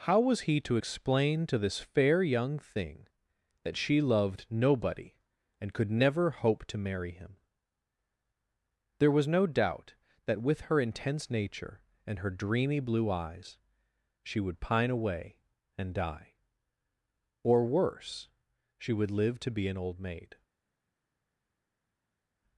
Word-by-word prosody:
How 185 Hz, +5 st, +6 dB
was 245 Hz, -1 st, +3 dB
he 150 Hz, -2 st, +2 dB
to 120 Hz, -, 0 dB
explain 140 Hz, +7 st, +1 dB
to 130 Hz, -6 st, 0 dB
this 100 Hz, -2 st, -1 dB
fair 150 Hz, +6 st, +4 dB
young 130 Hz, -2 st, 0 dB
thing 90 Hz, -, -8 dB, 0.6 s
that -, -, -5 dB
she 145 Hz, 0 st, +3 dB
loved 105 Hz, -8 st, +1 dB
nobody 115 Hz, -, +1 dB, 0.4 s
and 100 Hz, -1 st, -8 dB
could 110 Hz, -3 st, -1 dB
never 140 Hz, +9 st, +4 dB
hope 115 Hz, -5 st, 0 dB
to -, -, -7 dB
marry 95 Hz, -3 st, -5 dB
him? 95 Hz, +3 st, -18 dB, 1.6 s
There 145 Hz, 0 st, +7 dB
was 145 Hz, 0 st, +4 dB
no 180 Hz, +5 st, +4 dB
doubt 160 Hz, -8 st, -1 dB, 0.3 s
that 110 Hz, -2 st, -1 dB
with 150 Hz, +5 st, +1 dB
her 155 Hz, -2 st, +1 dB
intense 135 Hz, +4 st, -2 dB
nature 105 Hz, -5 st, -5 dB, 0.2 s
and 105 Hz, -4 st, -6 dB
her 100 Hz, 0 st, -3 dB
dreamy 120 Hz, +10 st, 0 dB
blue 115 Hz, -5 st, 0 dB
eyes 85 Hz, 0 st, -7 dB, 0.6 s
she -, -, -5 dB
would 90 Hz, -4 st, -4 dB
pine 115 Hz, +1 st, +2 dB
away 110 Hz, -8 st, -4 dB, 0.4 s
and 95 Hz, -1 st, -6 dB
die. 80 Hz, -6 st, -6 dB, 1.1 s
Or 120 Hz, 0 st, +5 dB
worse, 115 Hz, -, -1 dB, 0.5 s
she -, -, -4 dB
would 105 Hz, -2 st, 0 dB
live 110 Hz, +4 st, 0 dB
to 130 Hz, -, -4 dB
be 105 Hz, -4 st, -3 dB
an 95 Hz, 0 st, -4 dB
old 90 Hz, 0 st, -6 dB
maid. 90 Hz, -3 st, -11 dB
115 Hz, 135 wpm, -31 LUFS, 100-140 Hz, 1.6 s, There